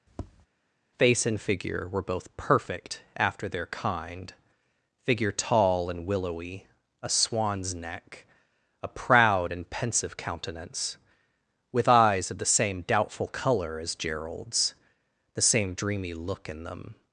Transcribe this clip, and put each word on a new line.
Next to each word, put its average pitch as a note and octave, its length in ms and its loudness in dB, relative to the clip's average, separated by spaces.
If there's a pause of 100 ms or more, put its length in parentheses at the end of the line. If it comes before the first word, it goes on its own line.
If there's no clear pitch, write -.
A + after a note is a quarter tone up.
(960)
Face B2 280 6
and A2 140 0
figure F2+ 500 -2
were F#2+ 140 -2
both - 320 -4
perfect - 680 0 (140)
after G2+ 320 0
their F2 180 -6
kind, F2+ 680 -6 (720)
figure A2 260 2
tall F#2 580 2
and F2 160 -6
willowy, F2+ 640 -4 (340)
a A2+ 80 -8
swan's G2+ 640 0
neck, E2+ 520 -12 (580)
a - 60 -8
proud G2+ 640 4
and F2 180 -8
pensive - 480 -4
countenance, - 800 -8 (760)
with A#2+ 160 2
eyes A2 440 6
of F#2+ 80 -6
the G#2 60 -6
same G2 360 2
doubtful G#2 460 0
colour E2+ 520 0
as D#2+ 160 -6
Gerald's, E2 760 -4 (640)
the G#2+ 80 0
same G2 320 2
dreamy G2 400 -4
look F2 340 -6
in D#2+ 140 -10
them. F#2 320 -12 (180)